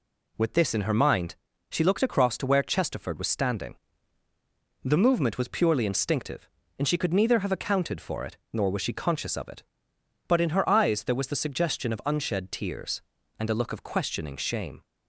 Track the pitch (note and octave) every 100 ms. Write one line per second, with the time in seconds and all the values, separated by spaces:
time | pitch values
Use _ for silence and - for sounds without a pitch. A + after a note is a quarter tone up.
0 | _ _ _ - A2+ - - A2 G2 G#2+
1 | C#3+ G#2 F2 - _ _ _ - E3 G3
2 | B3+ - B2 - C3 C#3 - - F3+ G#2+
3 | - D#2+ F#2 - C3 A2+ B1 G#1+ _ _
4 | _ _ _ _ _ _ _ _ B2+ D3+
5 | A#3 A#3+ B2 - B2 - E3+ D3 G#2+ -
6 | - D3 - B1 _ _ _ - D3 F3
7 | F3 F3+ A3 A#3 F#3 F#3 - G3 E3+ F2
8 | - B1 C2 - _ A2+ G2 G2 - -
9 | - D#3+ - - - - _ _ _ _
10 | _ _ _ E3+ E3 F3 - G#3+ D#3 G#2+
11 | - B2 C3+ C#3 D3+ C3+ E3+ - A#2+ A2
12 | C#3+ D3+ - G2+ F#2 - G2 B1 - -
13 | _ _ _ - A2 A2 A#2 G#2+ - F#3+
14 | - - D2+ C2+ - A2+ E2 C2+ _ _